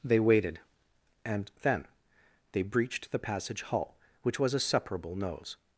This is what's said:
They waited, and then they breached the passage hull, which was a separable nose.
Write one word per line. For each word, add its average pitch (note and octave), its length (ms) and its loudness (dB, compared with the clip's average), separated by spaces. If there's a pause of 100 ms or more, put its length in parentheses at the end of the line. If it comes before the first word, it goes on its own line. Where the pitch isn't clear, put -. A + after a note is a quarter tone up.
They A#2 160 4
waited, G#2+ 400 4 (640)
and G#2 280 -4 (100)
then A#2+ 240 0 (640)
they G2 100 0
breached A#2 500 -2
the B2 80 -2
passage G#2 440 -6
hull, - 320 -4 (280)
which A#2+ 160 -2
was C3+ 160 2
a C3+ 40 0
separable F2+ 560 -2
nose. F#2+ 420 -6 (200)